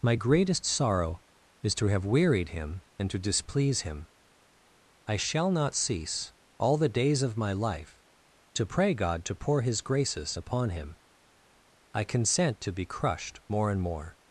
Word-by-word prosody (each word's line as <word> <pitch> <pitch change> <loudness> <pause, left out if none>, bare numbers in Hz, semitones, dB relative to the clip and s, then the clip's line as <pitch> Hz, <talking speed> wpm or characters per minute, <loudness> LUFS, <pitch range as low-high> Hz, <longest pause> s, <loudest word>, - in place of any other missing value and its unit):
My 120 -1 +5
greatest 155 +9 +3
sorrow 85 -4 +1 0.4
is 105 -2 +1
to 105 - +1
have 100 -1 +1
wearied 130 - +4
him 80 +4 -8
and 100 -1 -3
to 100 - -3
displease 130 +7 +1
him. 75 +1 -10 1.0
I 105 -1 0
shall 160 - +1
not 150 -6 +1
cease, 80 -3 -1 0.2
all 145 +3 +3
the 155 0 +4
days 140 +2 +2
of 125 -5 -1
my 105 -3 -1
life, 95 -8 -5 0.5
to - - 0
pray 190 +2 +2
God 85 - -2
to 100 - -4
pour 145 +8 +1
His 120 -4 0
graces 135 0 -1
upon 125 -2 -2
him. 80 -1 -10 1.0
I 110 - 0
consent 125 - +2
to 100 - -4
be 90 +1 -5
crushed - - -4
more 105 0 +1
and 95 -2 -1
more. 85 -3 -6
105 Hz, 165 wpm, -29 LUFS, 90-140 Hz, 1.0 s, My